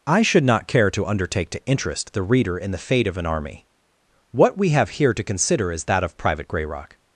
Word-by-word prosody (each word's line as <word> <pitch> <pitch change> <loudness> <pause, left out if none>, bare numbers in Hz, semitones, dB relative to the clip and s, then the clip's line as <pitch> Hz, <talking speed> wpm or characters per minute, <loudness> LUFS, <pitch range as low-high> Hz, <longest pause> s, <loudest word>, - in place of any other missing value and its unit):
I 220 +3 +5
should 195 -5 +5
not 120 -5 +2
care 100 - +4
to 100 +1 -3
undertake 90 -4 -3
to - - -9
interest 135 0 -2
the 100 - -3
reader 105 -3 +1
in 95 +2 -7
the 90 - -5
fate 125 -5 0
of 95 - -5
an 90 - -5
army; 80 -3 -6 0.6
what 190 - +4
we 200 -2 +2
have 145 -3 +2
here 140 -6 +2
to 110 - -5
consider 90 -3 0
is 80 -1 -5
that - - +1
of - - -6
Private - - -2
Grayrock. 75 -2 -7
100 Hz, 225 wpm, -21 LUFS, 90-130 Hz, 0.6 s, I